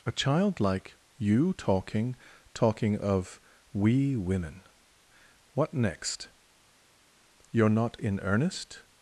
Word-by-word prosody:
A 115 - -3
child 170 - +2
like 95 -3 -1 0.2
you 115 - +3
talking 110 - -1 0.4
talking 110 -2 +2
of 95 -2 -1 0.3
"we 130 +7 +3
women"! 90 - -3 0.9
What 155 +4 0
next! 110 - -2 1.2
You're 110 -2 +5
not 115 +1 -1
in 100 -3 -1
earnest? 145 - -1
110 Hz, 100 wpm, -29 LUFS, 100-135 Hz, 1.2 s, You're